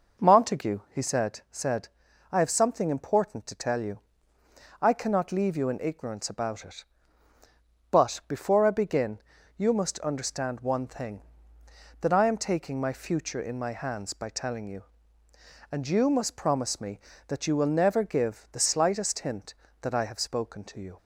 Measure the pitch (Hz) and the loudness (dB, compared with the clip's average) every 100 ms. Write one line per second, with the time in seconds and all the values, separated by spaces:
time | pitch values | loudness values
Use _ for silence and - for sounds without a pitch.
0 | _ _ 180 208 233 160 110 101 - - | _ _ 8 8 8 -2 -2 -2 -4 -6
1 | 127 131 107 - _ - 143 117 - _ | -2 0 0 -4 _ -6 -2 -2 -4 _
2 | _ _ _ 190 165 - 226 - 175 139 | _ _ _ 0 2 4 2 2 -2 -2
3 | - 208 202 110 - 101 123 120 107 101 | 2 2 2 -8 -12 -6 -2 -2 -4 -8
4 | _ _ _ _ _ - - - 214 240 | _ _ _ _ _ -20 -20 0 0 2
5 | 220 196 175 185 196 160 131 123 156 156 | 0 0 0 0 0 0 -2 -2 -4 -6
6 | 120 107 - 110 113 107 - - _ _ | -10 -8 -8 -4 -6 -6 -14 -20 _ _
7 | _ _ _ _ - _ _ _ _ 170 | _ _ _ _ -20 _ _ _ _ 4
8 | 123 - _ 139 - 202 214 208 202 151 | 4 -2 _ -8 2 4 4 2 0 0
9 | 113 107 _ - _ - 208 226 180 - | 0 -6 _ -20 _ -2 0 0 -2 -4
10 | 151 139 131 - 131 120 123 131 127 - | -4 -4 -6 -4 -4 -4 -2 -2 -4 -8
11 | 117 101 - - - - - - - - | -10 -10 -16 -20 -20 -20 -20 -20 -20 -4
12 | 165 185 226 220 - 170 - 135 131 127 | 2 4 4 0 -2 -2 -2 -4 -4 -6
13 | - 165 - 127 - 123 120 113 135 113 | -4 -4 -2 -6 -6 -6 -6 -6 -6 -6
14 | 98 - 110 - 127 117 104 98 - _ | -8 -10 -10 -6 -6 -6 -8 -12 -14 _
15 | _ _ _ _ - - - 147 131 196 | _ _ _ _ -20 -20 -8 -6 0 2
16 | 269 277 220 - 160 139 120 - 101 101 | 4 2 -2 -2 0 0 -2 -6 -8 -10
17 | - - - 139 - 147 147 156 190 226 | -16 -20 -8 -4 0 2 2 4 4 2
18 | 202 143 117 107 - 120 - 156 170 202 | 0 0 0 -2 -16 -2 -2 2 2 2
19 | 196 - 143 107 - - _ _ 127 120 | -4 -4 -6 -6 -10 -20 _ _ -2 -2
20 | 107 113 - 123 113 104 98 120 92 87 | -2 -6 -4 -4 -4 -10 -14 -12 -14 -14